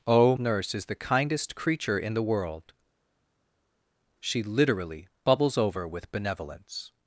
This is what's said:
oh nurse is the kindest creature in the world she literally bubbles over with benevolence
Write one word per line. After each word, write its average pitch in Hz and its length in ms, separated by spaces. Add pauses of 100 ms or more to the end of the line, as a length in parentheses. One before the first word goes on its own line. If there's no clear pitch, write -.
oh 120 320
nurse 113 360
is 101 100
the 104 100
kindest 147 600
creature 156 440
in 110 140
the 113 80
world 95 540 (1400)
she - 240
literally 101 640 (160)
bubbles 135 340
over 92 300
with 85 240
benevolence 98 800 (160)